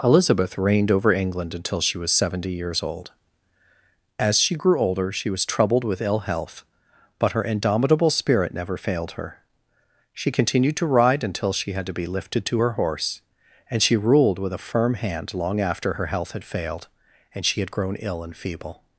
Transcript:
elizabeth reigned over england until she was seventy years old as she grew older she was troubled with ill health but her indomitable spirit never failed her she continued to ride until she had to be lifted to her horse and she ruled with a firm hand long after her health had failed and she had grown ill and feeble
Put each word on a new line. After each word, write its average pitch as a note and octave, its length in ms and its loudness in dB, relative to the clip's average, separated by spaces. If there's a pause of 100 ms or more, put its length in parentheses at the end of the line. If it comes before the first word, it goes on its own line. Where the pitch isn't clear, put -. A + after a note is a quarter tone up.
elizabeth B2 540 4
reigned G2+ 320 4
over G2+ 240 4
england F2+ 400 -2
until E2+ 260 -6
she - 200 -2
was E2+ 120 -2
seventy F2+ 400 0
years F2 300 -4
old E2 300 -10 (1040)
as G#2+ 220 2
she - 160 0
grew E3 240 4
older F#2+ 320 0
she - 180 -4
was F#2 160 0
troubled A#2 380 4
with G#2 180 -2
ill G#2+ 180 0
health E2 440 -6 (560)
but A2 140 2
her A2 100 0
indomitable A#2+ 680 2
spirit A2 420 2
never F2+ 260 -6
failed E2+ 340 -4
her E2 260 -10 (760)
she - 200 -2
continued B2+ 460 2
to E3+ 100 -4
ride C3 360 4
until G2 300 -4
she - 200 -4
had F#2 120 -4
to F#2 80 -6
be F2 140 -4
lifted F#2+ 400 -4
to A2+ 140 0
her A#2 120 2
horse E2+ 480 -4 (500)
and A2+ 120 0
she A2+ 160 4
ruled A2 420 4
with F#2+ 140 -4
a - 100 -8
firm A#2+ 300 0
hand F#2 400 -6
long F#2 260 -2
after F#2 340 -2
her F#2 120 -4
health F2 260 -4
had G2+ 140 -8
failed E2 420 -6 (480)
and F#2+ 100 -6
she - 140 0
had F#2+ 100 -2
grown F#2+ 280 -2
ill F2+ 260 -6
and E2 120 -10
feeble E2 460 -10 (160)